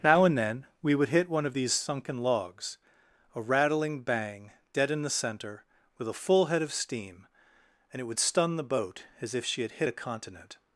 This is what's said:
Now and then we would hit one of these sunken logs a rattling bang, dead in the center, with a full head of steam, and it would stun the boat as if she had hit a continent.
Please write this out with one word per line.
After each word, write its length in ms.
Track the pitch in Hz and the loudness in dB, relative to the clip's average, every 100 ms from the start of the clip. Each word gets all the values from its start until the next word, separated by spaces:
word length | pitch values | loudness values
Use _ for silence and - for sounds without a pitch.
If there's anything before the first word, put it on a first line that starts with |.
Now 200 | 156 165 | 8 8
and 120 | 185 139 | 8 4
then 280 | 110 120 - _ | 0 -2 -10 _
we 140 | 151 | 2
would 140 | 143 147 | 4 4
hit 200 | 170 175 | 4 2
one 160 | 160 | -2
of 80 | 147 | 0
these 200 | 131 127 | -2 0
sunken 460 | - - 139 - 127 | -2 -2 -6 -6 -2
logs 580 | 123 117 90 92 - - _ _ _ _ _ 123 | 0 0 -2 -10 -14 -14 _ _ _ _ _ -10
a 60 | |
rattling 600 | 113 135 147 156 151 147 | 0 2 4 2 -2 -4
bang, 480 | 123 117 107 101 104 _ _ | -2 -2 -4 -10 -18 _ _
dead 160 | - 139 | -2 0
in 140 | 151 | 0
the 60 | 147 | -2
center, 540 | - 123 107 107 104 _ _ _ _ | -4 -4 -8 -12 -14 _ _ _ _
with 80 | 113 | -8
a 60 | |
full 320 | 107 - 190 160 | -6 2 4 4
head 180 | 165 | 0
of 100 | 151 | -2
steam, 540 | - - 120 98 90 _ _ _ _ _ _ _ | -6 -6 -8 -10 -16 _ _ _ _ _ _ _
and 60 | 127 | -10
it 60 | 120 | -6
would 140 | 113 | -2
stun 360 | - 185 170 165 | 0 2 2 -2
the 80 | |
boat 400 | 127 131 95 - - - | -2 -2 -2 -10 -20 -12
as 140 | 117 123 | -6 -6
if 100 | - | -4
she 160 | - | -4
had 100 | 113 | -6
hit 180 | - 151 | -2 -4
a 40 | |
continent. 680 | - 127 113 - 90 - - _ | -4 -10 -10 -12 -18 -20 -20 _